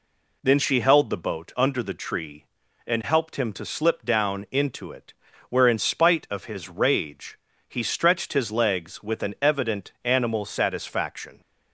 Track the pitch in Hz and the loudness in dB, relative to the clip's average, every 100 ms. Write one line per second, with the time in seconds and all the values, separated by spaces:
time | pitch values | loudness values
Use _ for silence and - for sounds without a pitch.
0 | _ _ _ _ 127 143 - 131 113 147 | _ _ _ _ 4 4 4 2 6 6
1 | 120 101 90 82 82 - 139 127 95 87 | 6 -2 -2 -6 -6 0 0 0 -4 -6
2 | - 92 80 73 _ _ _ _ - 117 | -6 -6 -6 -14 _ _ _ _ -4 -4
3 | 110 160 165 - 117 104 107 - 160 - | 0 0 0 -4 -4 -4 -10 0 0 0
4 | 113 110 104 98 104 131 143 - 87 67 | 0 0 0 -2 -4 -2 -2 -4 -12 -12
5 | - _ _ _ _ 127 123 113 - - | -18 _ _ _ _ 4 4 4 -2 2
6 | 165 165 - - - 104 - 85 127 123 | 2 2 -4 -10 -8 -10 -10 0 0 0
7 | 78 73 - - _ _ _ 123 113 - | -4 -12 -18 -18 _ _ _ -6 -6 2
8 | 170 180 - 139 110 110 110 92 85 - | 2 2 0 -2 0 0 2 0 -6 -14
9 | 104 110 101 101 143 139 113 104 - _ | -6 -4 -4 0 0 0 -2 -4 -8 _
10 | 120 127 120 110 101 - 104 90 - 101 | -2 0 0 -4 -6 -2 -2 -2 -6 -4
11 | 78 - 73 65 _ _ _ | -6 -8 -16 -18 _ _ _